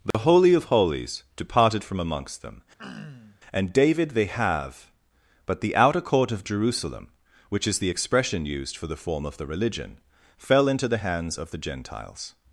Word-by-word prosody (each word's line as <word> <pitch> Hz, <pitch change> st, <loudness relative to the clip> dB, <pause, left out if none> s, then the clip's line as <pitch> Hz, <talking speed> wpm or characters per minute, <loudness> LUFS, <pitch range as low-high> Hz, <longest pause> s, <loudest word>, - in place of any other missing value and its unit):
The 110 Hz, -, -2 dB
Holy 175 Hz, +6 st, +7 dB
of 165 Hz, -, 0 dB
Holies -, -, 0 dB
departed 110 Hz, -3 st, +2 dB
from 95 Hz, -2 st, -7 dB
amongst 75 Hz, -5 st, -6 dB
them; -, -, -17 dB, 0.9 s
and 95 Hz, -2 st, -2 dB
david 160 Hz, -, +4 dB
they 110 Hz, -5 st, +1 dB
have -, -, -4 dB, 0.6 s
but -, -, -4 dB
the -, -, -3 dB
outer 175 Hz, +6 st, +6 dB
court 130 Hz, -6 st, +1 dB
of 100 Hz, -4 st, -6 dB
Jerusalem 110 Hz, -, -3 dB, 0.4 s
which 100 Hz, +1 st, -2 dB
is 105 Hz, -3 st, 0 dB
the 95 Hz, -, -1 dB
expression 110 Hz, -, 0 dB
used 70 Hz, -2 st, -7 dB
for -, -, -10 dB
the -, -, -7 dB
form 80 Hz, -4 st, -6 dB
of 75 Hz, -, -9 dB
the 80 Hz, -, -9 dB
religion 95 Hz, +11 st, -5 dB, 0.4 s
fell 140 Hz, +1 st, +4 dB
into 135 Hz, -1 st, 0 dB
the 115 Hz, -1 st, 0 dB
hands 85 Hz, -6 st, -4 dB
of -, -, -10 dB
the -, -, -10 dB
Gentiles. 65 Hz, -2 st, -11 dB
105 Hz, 170 wpm, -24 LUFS, 85-130 Hz, 0.9 s, Holy